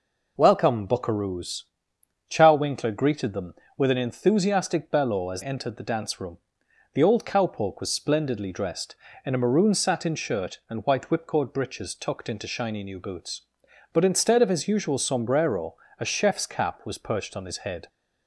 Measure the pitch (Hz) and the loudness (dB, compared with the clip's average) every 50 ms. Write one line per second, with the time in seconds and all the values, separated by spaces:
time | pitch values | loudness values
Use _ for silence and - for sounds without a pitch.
0 | _ _ _ _ _ _ _ - 147 185 202 - - 147 123 110 101 92 123 117 | _ _ _ _ _ _ _ 4 6 6 6 6 4 2 2 2 0 -2 -2 0
1 | - - 110 104 101 98 92 90 - - - - - _ _ _ _ _ _ _ | 0 -2 -2 -2 -2 -2 -4 -6 -8 -8 -10 -12 -14 _ _ _ _ _ _ _
2 | _ _ _ _ _ _ - - 160 160 156 139 147 143 135 - - 113 104 101 | _ _ _ _ _ _ 4 8 8 8 8 6 2 -2 -2 -2 -4 -4 -2 2
3 | 131 147 151 - - 110 95 101 92 87 - - _ _ _ - 139 131 131 127 | 2 2 2 0 -4 -4 -4 -6 -8 -8 -14 -20 _ _ _ 0 2 2 2 0
4 | 123 117 - - - 185 214 214 175 202 202 190 - - - 160 - _ - 147 | -2 -4 -6 2 2 4 4 4 2 2 0 0 0 0 -4 -4 -2 _ 0 0
5 | 139 123 104 95 90 90 92 92 - 139 135 127 - 123 107 - 107 123 117 110 | 2 2 0 0 -2 -4 -6 -6 -6 -6 -8 -6 -6 -8 -8 -8 -6 -4 -4 -4
6 | 107 - - - 98 87 85 _ _ _ _ _ _ _ _ _ _ _ _ - | -4 -6 -8 -8 -10 -10 -10 _ _ _ _ _ _ _ _ _ _ _ _ 4
7 | 147 190 240 220 - - - 202 190 - - - 107 95 - - 98 - - - | 4 4 4 2 0 0 2 2 2 2 0 -4 -4 -4 -4 -6 -6 -6 -6 -4
8 | _ 151 147 156 156 135 123 104 101 95 87 - 104 90 82 - - - - _ | _ 0 0 0 0 -2 -4 -4 -6 -8 -6 -6 -6 -6 -6 -8 -12 -14 -14 _
9 | - - - - _ 139 131 127 123 120 127 156 208 220 190 - - 190 175 147 | -20 -20 -20 -12 _ -4 -2 0 0 2 4 4 4 4 2 2 0 0 -2 -2
10 | - 170 156 - - - 131 101 92 90 - - _ _ 113 110 104 - 139 127 | -2 -4 -4 -4 -4 -4 -4 -4 -4 -6 -10 -14 _ _ -10 -4 0 0 0 0
11 | - - 165 160 - - - 156 135 117 _ 139 131 - - - 101 - - _ | 2 -2 -2 -2 -2 -2 0 0 0 0 _ -4 -4 -4 -6 -12 -10 -12 -10 _
12 | - - 139 - - - 117 101 - - - - 120 110 107 104 98 98 95 92 | -6 -6 -6 -6 -6 -8 -8 -8 -8 -10 -6 -6 -6 -6 -6 -8 -8 -10 -12 -10
13 | 90 101 92 87 _ - - - _ _ _ _ _ _ _ - _ _ _ 170 | -8 -8 -10 -10 _ -12 -14 -14 _ _ _ _ _ _ _ -20 _ _ _ 4
14 | 170 190 170 - - - 226 240 240 185 190 147 - - 208 208 - 165 139 123 | 4 4 2 2 2 4 6 6 6 4 2 -2 0 -2 -2 -2 0 -2 -2 -2
15 | - - 139 123 113 107 131 147 165 151 107 90 80 85 - _ _ _ - _ | -2 -2 -2 -2 0 2 2 2 2 2 0 -2 -4 -6 -10 _ _ _ -10 _
16 | 117 - - - - 202 - - - - - - 107 87 - - - 107 98 - | -6 -6 -2 0 0 0 0 0 -8 -6 -4 -4 -4 -4 -4 -8 -12 -12 -12 -10
17 | - - 113 101 - - - 101 95 92 85 - - 104 90 82 - _ _ _ | -6 -4 -4 -4 -4 -8 -12 -10 -10 -10 -12 -8 -8 -8 -8 -8 -12 _ _ _
18 | _ _ _ _ _ | _ _ _ _ _